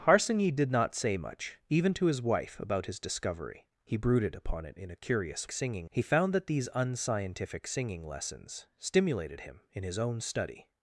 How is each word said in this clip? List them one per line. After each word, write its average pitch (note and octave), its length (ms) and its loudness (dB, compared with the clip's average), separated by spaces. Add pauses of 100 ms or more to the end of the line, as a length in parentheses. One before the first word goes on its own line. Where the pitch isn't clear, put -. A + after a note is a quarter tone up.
Harsanyi G3+ 440 6
did C#3 220 2
not A#2+ 240 2
say G#2 200 0
much - 440 -8 (100)
even E3+ 240 4
to F3+ 140 2
his C3+ 160 2
wife A2 360 0
about F#2+ 280 -2
his F#2 120 -8
discovery. E2 680 -6 (180)
He A2+ 120 -2
brooded A#2 360 4
upon E2 320 -4
it D2+ 100 -10
in F#2 140 -10
a E2+ 60 -12
curious G2 560 -2
singing. G#2 400 -4
He A#2+ 120 0
found F3+ 320 4
that F#3+ 140 0
these C#3 260 0
unscientific A2 920 -2
singing G2 400 -4
lessons - 600 -10 (120)
stimulated G2+ 640 0
him C2+ 200 -16 (100)
in G2 120 -6
his F#2 140 -4
own A#2 220 -2
study. D2+ 480 -6 (140)